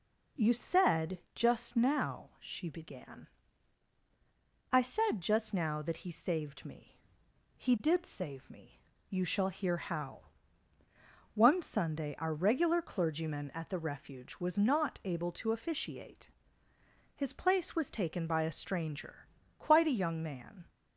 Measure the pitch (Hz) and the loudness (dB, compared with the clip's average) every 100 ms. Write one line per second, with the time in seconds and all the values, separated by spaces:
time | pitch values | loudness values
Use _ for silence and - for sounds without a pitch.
0 | _ _ _ - 220 240 - 359 349 160 | _ _ _ 2 2 2 2 4 6 4
1 | 160 180 _ - 233 240 - 233 247 294 | 0 -6 _ 2 2 2 0 2 4 2
2 | 147 123 - _ - - 170 165 165 131 | 0 -4 -12 _ -14 -8 -6 -8 -10 -14
3 | 123 135 143 _ _ _ _ _ _ _ | -12 -16 -18 _ _ _ _ _ _ _
4 | _ _ _ _ _ _ _ 254 247 - | _ _ _ _ _ _ _ 2 2 0
5 | 440 214 - 220 - 185 156 151 151 165 | 2 0 0 0 0 -2 -2 -2 -4 -4
6 | 180 - - 165 147 - 147 - - _ | -6 -6 -2 -2 -4 -10 -12 -14 -18 _
7 | _ _ _ _ _ _ - 240 302 349 | _ _ _ _ _ _ 0 2 4 2
8 | - - 156 135 - 101 95 _ _ _ | 0 -6 -6 -6 -14 -20 -20 _ _ _
9 | _ 185 180 - 190 - 185 170 - 160 | _ -2 0 0 0 0 -2 0 -2 -4
10 | 135 113 - _ _ _ _ _ _ _ | -4 -10 -20 _ _ _ _ _ _ _
11 | - - _ 208 233 359 - 214 165 156 | -20 -20 _ 6 6 6 0 0 0 -2
12 | 151 - 160 151 185 262 330 339 - - | -4 -4 -4 2 2 4 2 2 -2 0
13 | 165 147 160 147 143 165 165 180 156 143 | 0 0 -4 -4 -4 -6 -6 -4 -4 -4
14 | - 131 123 - 175 202 208 302 302 - | -8 -12 -12 -4 -2 2 2 2 0 -4
15 | 190 170 175 - 220 220 - 311 - 127 | -4 -2 -2 -4 -4 -2 -2 -4 -6 -8
16 | - - - _ _ _ _ _ _ _ | -12 -16 -20 _ _ _ _ _ _ _
17 | _ _ 277 - 359 381 - 330 285 - | _ _ -6 0 2 2 0 -2 -2 -2
18 | 170 180 165 160 160 - - 180 160 147 | -2 -2 0 0 0 -2 -4 -2 -2 -6
19 | - - - _ _ _ - 311 320 233 | -12 -18 -20 _ _ _ 6 6 6 0
20 | 170 165 160 127 - 185 - _ _ | -2 -2 -6 -8 -12 -18 -20 _ _